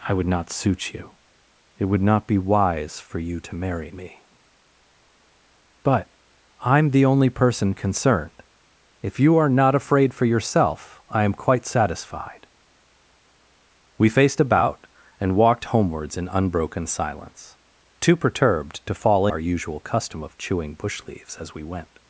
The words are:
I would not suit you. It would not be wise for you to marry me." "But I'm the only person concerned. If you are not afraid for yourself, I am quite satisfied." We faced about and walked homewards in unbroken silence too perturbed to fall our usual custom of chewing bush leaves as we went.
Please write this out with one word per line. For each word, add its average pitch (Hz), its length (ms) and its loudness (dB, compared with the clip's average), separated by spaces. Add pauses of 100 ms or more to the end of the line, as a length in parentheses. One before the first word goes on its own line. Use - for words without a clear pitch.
I 104 60 -2
would 92 140 0
not 90 240 -2
suit - 420 -2
you. - 220 -18 (640)
It 104 80 -4
would 98 160 0
not 104 260 2
be 104 100 0
wise 92 640 0
for - 200 -10
you 85 220 -6
to - 140 -12
marry 85 360 -6
me." 90 340 -18 (1600)
"But 160 260 0 (520)
I'm 147 280 4
the 135 160 4
only 135 240 4
person 117 460 0
concerned. 95 680 -2 (600)
If 101 160 -6
you 156 180 6
are 156 120 4
not 135 260 4
afraid 139 380 2
for - 120 -2
yourself, 113 840 0
I 107 140 0
am 101 100 2
quite - 340 0
satisfied." - 800 -4 (1500)
We 110 120 4
faced 135 300 2
about 95 480 0 (320)
and 92 160 0
walked 113 300 4
homewards 80 520 -2
in 90 120 -6
unbroken 87 580 -2
silence - 680 -10 (420)
too 170 160 4
perturbed 98 720 0
to 98 80 -4
fall 101 320 2
our 90 100 -2
usual 82 420 -4
custom - 440 -6
of - 160 -16
chewing 80 340 -6
bush - 320 -10
leaves - 300 -18
as - 180 -14
we 78 100 -12
went. 82 460 -14